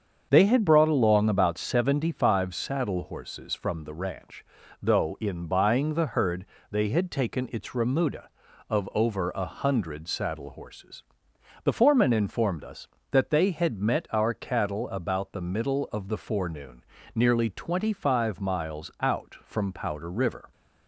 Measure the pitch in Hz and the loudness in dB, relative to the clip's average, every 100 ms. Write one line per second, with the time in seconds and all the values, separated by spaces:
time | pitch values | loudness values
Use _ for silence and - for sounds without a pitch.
0 | _ _ _ 143 202 247 180 151 156 147 | _ _ _ 6 6 4 6 6 6 4
1 | 110 107 107 98 90 - - 123 120 143 | 6 6 4 2 2 0 -2 0 2 0
2 | 160 - 120 98 95 - - 139 110 90 | -2 0 2 2 -2 -6 -6 -4 -2 -4
3 | 80 78 - - - - 104 82 76 78 | -4 -10 -10 -14 -12 -6 -4 -4 -8 -6
4 | 92 71 - - _ - - - 107 104 | -6 -6 -14 -20 _ -20 -20 -6 2 2
5 | 80 - 104 87 82 92 104 123 151 156 | 2 -2 -4 -4 -2 2 2 2 0 -2
6 | 151 131 95 90 - - _ 104 107 135 | -2 0 -2 -2 -8 -20 _ -2 0 0
7 | 185 - 120 131 127 113 - 123 117 143 | -2 -4 -2 -4 -4 -8 -6 -2 0 0
8 | 165 - - _ _ - - 110 95 - | -2 -4 -14 _ _ -20 -2 -2 0 0
9 | 113 98 90 - 87 - 139 135 82 76 | 0 0 -2 -2 -6 -2 0 0 -2 -8
10 | 82 - 92 78 71 71 73 - - - | -8 -6 -4 -4 -10 -12 -16 -18 -20 -20
11 | _ _ _ _ _ - - - 262 277 | _ _ _ _ _ -4 -4 4 4 6
12 | 160 113 101 - 110 82 65 - - _ | 4 4 2 0 0 -2 -8 -14 -18 _
13 | _ 135 127 151 190 156 170 101 107 143 | _ 2 2 2 0 0 -2 0 0 0
14 | - 110 104 - - 123 104 101 123 95 | -2 0 0 -2 -4 -2 0 -2 -4 -6
15 | 85 95 98 - 87 101 120 139 139 107 | -4 -4 -4 -6 -4 -2 -2 -2 -2 -6
16 | 95 107 - 107 87 78 65 62 _ - | -6 -8 -4 -4 -2 -6 -12 -16 _ -20
17 | - 110 123 120 117 - - 180 214 202 | -8 0 2 4 0 -4 -4 -2 -2 -2
18 | 143 123 113 95 95 92 80 78 82 _ | 0 0 0 -2 -2 -2 -4 -8 -12 _
19 | 135 92 - - _ 110 98 - 92 76 | -2 -2 -6 -20 _ -4 -2 -4 -6 -6
20 | 82 92 127 - - _ _ _ | -6 -2 -2 -2 -18 _ _ _